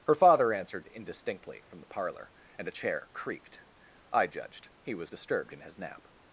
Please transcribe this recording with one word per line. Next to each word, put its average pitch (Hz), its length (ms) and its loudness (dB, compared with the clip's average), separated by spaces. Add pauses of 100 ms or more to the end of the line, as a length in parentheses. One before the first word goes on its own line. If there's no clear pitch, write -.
Her 151 80 8
father 147 360 8
answered 95 360 -4
indistinctly 101 720 -10
from - 200 -20
the 73 60 -18
parlor, - 480 -6 (240)
and 90 120 -8
a - 40 -8
chair 82 420 -4
creaked. - 520 -10 (480)
I 104 140 4
judged - 420 -10 (120)
he 123 140 -6
was 82 160 -8
disturbed - 440 -4
in 71 80 -16
his 82 180 -18
nap. - 300 -14 (240)